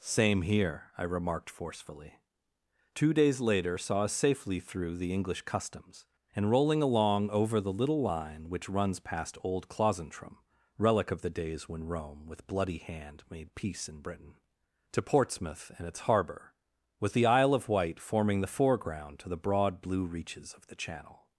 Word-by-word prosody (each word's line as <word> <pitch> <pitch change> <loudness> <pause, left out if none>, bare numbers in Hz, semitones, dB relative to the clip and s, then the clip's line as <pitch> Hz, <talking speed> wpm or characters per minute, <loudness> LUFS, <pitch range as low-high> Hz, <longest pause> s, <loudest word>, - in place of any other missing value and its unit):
"Same 105 -4 +4
here," 95 -4 0
I - - -5
remarked 85 -1 -3
forcefully. - - -12 0.8
Two 150 +2 +4
days 145 -4 +5
later 95 -7 +2
saw 100 +1 -1
us 105 0 0
safely 135 -11 +1
through 90 -2 -6
the 90 0 -3
English 95 -2 -3
Customs - - -7 0.3
and 105 0 +1
rolling 145 +6 +5
along 105 -6 +4
over 110 +1 +2
the 100 0 -3
little 135 +9 +1
line 80 - -4
which 90 0 -6
runs 95 -2 0
past - - -6
old 95 -1 -3
Clausentrum, 95 -9 -2 0.4
relic 110 -2 +4
of 90 -4 -3
the 90 - -3
days 80 -2 -6
when 80 -1 -8
Rome 75 -3 -8
with 80 -1 -16
bloody 95 -3 -2
hand 75 -3 -13
made 80 -2 -14
peace - - -5
in 75 -1 -16
Britain, - - -13 0.6
to - - +2
Portsmouth - - 0
and 85 - -10
its 85 - -9
harbor, - - +1 0.5
with 105 -1 0
the 120 +1 +4
Isle 135 +4 +7
of 130 - +1
Wight 85 -6 +1
forming 105 -2 +1
the 95 0 -3
foreground 80 - +1
to 90 - -13
the 90 - -4
broad 100 0 +1
blue 95 0 -2
reaches 85 -1 -9
of - - -24
the - - -17
Channel. - - -10
95 Hz, 170 wpm, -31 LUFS, 85-105 Hz, 0.8 s, Isle